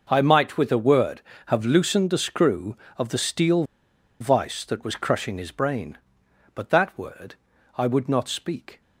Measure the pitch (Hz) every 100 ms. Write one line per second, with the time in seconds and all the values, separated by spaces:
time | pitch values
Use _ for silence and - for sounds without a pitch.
0 | - 131 139 156 139 - 135 120 117 143
1 | 90 71 - - - 117 113 160 175 208
2 | 185 175 - - 165 85 92 - - -
3 | 120 127 - - 165 175 151 _ _ _
4 | _ _ - 127 73 - - 110 110 -
5 | - 120 - 92 87 - 139 131 73 73
6 | _ _ _ _ _ - - 165 190 -
7 | 87 - 95 - _ _ _ - 123 135
8 | 135 131 - - - 170 - - _ _